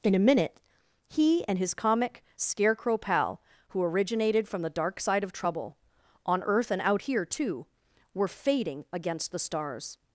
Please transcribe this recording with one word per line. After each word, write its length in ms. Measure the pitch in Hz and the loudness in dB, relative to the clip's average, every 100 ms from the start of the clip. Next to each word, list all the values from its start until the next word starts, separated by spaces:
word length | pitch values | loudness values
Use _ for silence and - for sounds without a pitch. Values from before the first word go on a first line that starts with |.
In 120 | 214 | 4
a 40 | 190 | 4
minute 380 | 208 277 160 _ _ _ _ _ _ | 6 4 2 _ _ _ _ _ _
he, 360 | - 311 339 - | 2 4 4 0
and 120 | 190 | -2
his 140 | 185 | -2
comic, 500 | - 220 226 240 - _ - | -2 0 2 0 -6 _ -10
scarecrow 600 | - - 208 220 240 220 | -8 2 2 2 0 -2
pal 440 | - 170 98 - _ _ _ | 0 0 0 -4 _ _ _
who 140 | 190 | -2
originated 640 | 175 180 190 226 220 220 214 | 0 0 0 0 2 2 0
from 140 | 190 | -4
the 80 | 165 | -4
dark 300 | 165 165 - | -2 -4 -2
side 240 | - 202 | -2 0
of 100 | 196 | -2
trouble, 440 | - 180 160 110 - _ _ _ _ | -4 -4 -4 -10 -14 _ _ _ _
on 180 | - 180 | -2 0
Earth 280 | 196 208 240 | 2 2 2
and 100 | 190 | 0
out 220 | 190 202 | 2 0
here, 220 | - 247 | 0 -2
too, 420 | 170 - 269 135 - _ _ _ _ | -2 -4 -2 -4 -8 _ _ _ _
were 140 | 185 196 | -2 -2
fading 560 | - 277 277 185 139 - | 0 0 0 -2 -6 -8
against 400 | 180 170 160 - | -6 -4 -4 -6
the 80 | 170 | -8
stars. 600 | - 160 147 120 - - _ | -6 -6 -6 -8 -12 -16 _